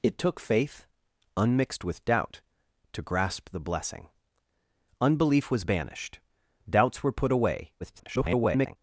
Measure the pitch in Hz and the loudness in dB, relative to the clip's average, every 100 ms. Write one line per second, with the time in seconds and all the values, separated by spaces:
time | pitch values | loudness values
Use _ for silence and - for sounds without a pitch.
0 | 113 - 180 - - 113 143 - _ _ | 0 0 -4 -4 0 0 0 -8 _ _
1 | _ _ _ - 113 127 131 - 87 - | _ _ _ 0 2 2 0 -4 -6 -4
2 | - 117 - - _ _ _ _ _ - | 0 0 0 -12 _ _ _ _ _ -12
3 | 78 90 95 - - 87 78 82 - - | -4 -2 -2 -4 -10 -10 -4 -6 -6 -12
4 | 85 _ _ _ _ _ _ _ _ _ | -18 _ _ _ _ _ _ _ _ _
5 | 131 156 156 143 - 123 85 92 67 - | 0 4 4 2 2 -2 0 -2 -4 -10
6 | - - _ _ _ _ - 104 120 - | -16 -18 _ _ _ _ 2 4 4 2
7 | 143 - 131 127 107 - - _ - - | -4 -2 0 2 2 0 -8 _ -16 -16
8 | - 120 - 123 110 127 135 - | -6 -4 0 2 2 2 0 -2